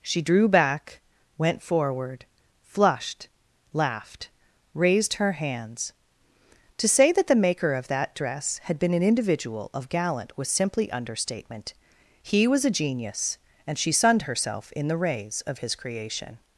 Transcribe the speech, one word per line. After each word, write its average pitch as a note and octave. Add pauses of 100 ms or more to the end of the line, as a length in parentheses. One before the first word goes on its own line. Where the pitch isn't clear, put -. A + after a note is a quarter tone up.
She -
drew F3+
back, D3+ (380)
went D#3+
forward, C3 (400)
flushed, - (460)
laughed, C3 (440)
raised F3+
her G3+
hands. A#2+ (880)
To A3
say C#4
that F#4+
the C4+
maker F3+
of B2+
that C3+
dress C#3
had D#3+
been F3
an E3+
individual F3+
of C3
gallant E3+
was C3+
simply G3+
understatement: A2+ (480)
he G#3
was C4+
a C#4
genius, B2+ (300)
and D3+
she D#3+
sunned A3+
herself A2
in D3
the E3
rays B2
of C#3
his A#2
creation. A2+ (200)